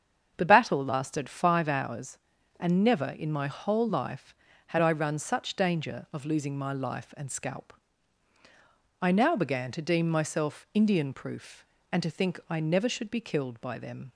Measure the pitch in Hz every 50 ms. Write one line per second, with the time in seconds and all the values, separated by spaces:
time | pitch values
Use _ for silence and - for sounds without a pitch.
0 | _ _ _ _ _ _ _ - 180 156 208 240 240 - 185 139 139 135 120 131
1 | 135 - - 156 131 - - - - 175 170 170 165 151 143 135 131 - 117 -
2 | 131 - - _ _ _ _ _ _ _ _ - 185 170 175 185 208 240 240 151
3 | 135 131 143 - 160 151 151 143 139 139 139 - - 196 208 220 240 226 190 139
4 | 123 - 127 - _ - _ _ _ _ _ _ _ - - 165 170 160 165 147
5 | 160 147 151 151 - - 240 254 - - - - 190 180 175 165 139 127 120 123
6 | - _ - 147 127 151 156 156 135 143 139 139 135 139 139 135 131 123 123 127
7 | - - - - 143 131 - - - 135 135 - _ _ - _ _ _ _ _
8 | _ _ _ _ _ _ _ _ - - - - _ _ _ _ _ _ _ _
9 | 180 180 185 202 247 320 349 226 160 127 139 127 127 127 - 165 151 143 170 170
10 | 165 165 165 156 151 - - 170 151 147 - - - _ _ 214 220 214 208 165
11 | 143 135 127 - - 135 123 117 - - - - - _ _ _ _ _ - 180
12 | 170 160 - - 196 185 165 - - - 170 160 156 156 170 190 214 247 - -
13 | 240 208 - 233 - - - 151 135 127 117 - - 127 120 123 127 127 123 127
14 | 131 135 _